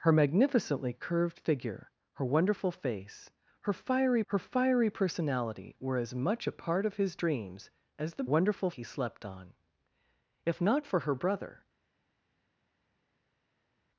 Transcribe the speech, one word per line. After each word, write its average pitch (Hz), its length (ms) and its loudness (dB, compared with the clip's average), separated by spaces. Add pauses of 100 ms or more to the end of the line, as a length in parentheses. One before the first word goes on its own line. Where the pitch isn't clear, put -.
Her 165 100 6
magnificently 151 800 4
curved 170 440 -2
figure, 123 540 -2 (220)
her 139 120 -4
wonderful 175 460 2
face, 104 580 -6 (320)
her 202 120 -2
fiery 254 540 0
her 202 120 0
fiery 247 500 2
personality 127 920 -2
were 131 180 -2
as 120 160 -2
much 147 320 -2
a 147 60 0
part 180 340 -2
of 208 120 -4
his 196 180 -2
dreams 107 560 -4 (260)
as 160 180 -6
the 262 100 -4
wonderful 175 460 2
he 123 120 -12
slept - 420 -6
on. 95 280 -12 (920)
If 165 140 -2
not 247 260 2
for 185 160 0
her 147 140 -2
brother - 480 -4 (2250)